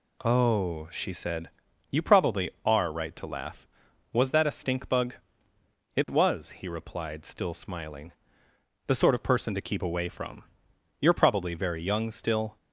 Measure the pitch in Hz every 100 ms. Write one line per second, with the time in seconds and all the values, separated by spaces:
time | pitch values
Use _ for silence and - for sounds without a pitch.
0 | _ _ 117 123 123 107 92 80 80 -
1 | - 87 87 85 80 _ _ _ _ 143
2 | - 196 147 101 90 _ 107 110 87 80
3 | 80 - 80 71 69 - _ _ _ _
4 | _ 117 131 156 151 - - 131 - 127
5 | 123 - _ _ _ _ _ _ _ -
6 | 147 143 180 95 - - 92 82 - 90
7 | 80 78 - - 92 82 - 90 78 71
8 | 76 _ _ _ _ _ _ _ - 131
9 | 170 123 - 123 - 98 - 98 90 87
10 | 87 - 82 - - _ _ _ _ _
11 | 254 262 135 107 87 85 92 82 87 107
12 | 113 - - 110 110 _ _